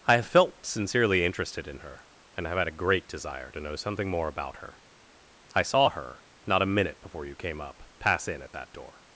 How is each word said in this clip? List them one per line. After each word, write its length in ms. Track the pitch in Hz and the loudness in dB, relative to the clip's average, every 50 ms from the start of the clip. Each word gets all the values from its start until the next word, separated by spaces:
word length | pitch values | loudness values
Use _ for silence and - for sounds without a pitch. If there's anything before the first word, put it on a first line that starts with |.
| _ | _
I 80 | - 120 | 6 4
have 100 | 120 113 | 4 4
felt 400 | - - 180 185 185 - - - | 6 8 8 8 8 2 -10 -10
sincerely 580 | - - 113 101 92 - 123 120 104 95 92 87 | -6 -4 -2 -2 0 4 4 4 6 6 4 4
interested 440 | 87 - - 87 - - - 76 | 2 0 -2 -6 -6 -6 -8 -10
in 120 | 76 69 67 | -10 -12 -12
her, 280 | - 73 67 - - - - - - - - | -14 -14 -16 -16 -20 -20 -20 -20 -20 -14 -8
and 120 | - 87 | -8 -6
have 100 | 82 87 | -2 0
had 100 | 92 87 | 0 0
a 40 | 80 | -2
great 360 | 78 78 87 92 95 90 - | -4 -2 2 2 2 2 0
desire 440 | - - 76 73 76 67 67 64 67 | -6 -12 -10 -8 -8 -8 -8 -12 -10
to 80 | - 76 | -10 -8
know 160 | 76 76 76 | -8 -6 -8
something 340 | - - 104 104 92 101 95 | -6 -6 -6 -4 -4 -4 -2
more 180 | 90 85 80 | -2 -2 -2
about 300 | 78 73 76 71 69 - | -2 -4 -6 -8 -8 -10
her. 220 | - - - - - - - - - - - - - - - - - - - - | -12 -16 -16 -16 -20 -20 -20 -20 -20 -20 -20 -20 -20 -20 -20 -20 -20 -20 -2 0
I 80 | 98 | 0
saw 280 | 90 - - 135 139 127 | 0 2 4 4 4 4
her, 340 | - 80 67 62 65 - - - - - - | 2 -2 -10 -12 -14 -16 -20 -20 -20 -12 -2
not 160 | 107 95 95 | 0 2 4
a 40 | 95 | 4
minute 360 | 95 98 104 95 78 69 - | 4 4 2 2 0 -2 -10
before 240 | - - - 80 73 | -18 -12 -10 -10 -10
you 100 | 69 69 | -10 -10
came 260 | - - 87 76 76 | -8 -8 -8 -8 -8
up, 220 | 71 69 - - - - - - | -10 -12 -14 -16 -20 -20 -18 -2
pass 280 | - 104 90 80 - | 0 0 0 0 -2
in 140 | - 82 69 | -6 -8 -8
at 120 | 67 - - | -10 -12 -12
that 200 | 71 64 - - | -14 -14 -12 -14
door. 300 | - 62 - - - - - - | -16 -16 -16 -18 -20 -20 -20 -20